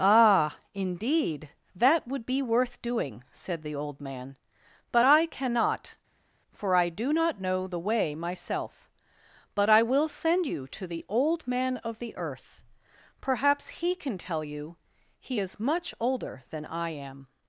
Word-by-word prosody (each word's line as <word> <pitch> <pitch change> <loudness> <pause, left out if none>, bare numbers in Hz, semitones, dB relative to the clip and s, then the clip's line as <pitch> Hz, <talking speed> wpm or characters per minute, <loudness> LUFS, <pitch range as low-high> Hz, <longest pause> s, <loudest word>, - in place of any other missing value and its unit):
"Ah! 200 -7 +7 0.2
indeed, 185 - -1 0.2
that 265 - +4
would 265 -2 -4
be 260 +3 0
worth 245 0 +1
doing," 145 - -3
said 170 -4 -6
the 150 -1 -6
old 145 0 -5
man. 135 -1 -8 0.6
"But 240 0 +6
I 300 +5 +7
cannot, 245 -6 -1 0.6
for 190 -3 0
I 175 -1 +4
do 230 - -2
not 330 -7 +2
know 185 0 -1
the 175 -2 -4
way 200 -5 0
myself. 175 +3 -5 0.7
But 205 +1 +3
I 215 +1 +9
will 270 +7 +3
send 335 +4 +1
you 135 - -4
to 185 +7 -8
the 170 -1 -7
Old 290 - +1
Man 255 0 0
of 230 -1 -6
the 235 0 -7
Earth. - - -8 0.6
Perhaps 285 +4 +1
he 355 +1 +1
can 270 - -5
tell 160 -3 -3
you. 150 +3 -8 0.4
He 250 -6 -3
is 195 +1 -4
much 320 +9 0
older 240 - -2
than 155 -1 -6
I 170 +1 -3
am." 135 -3 -9
215 Hz, 160 wpm, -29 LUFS, 165-260 Hz, 0.7 s, I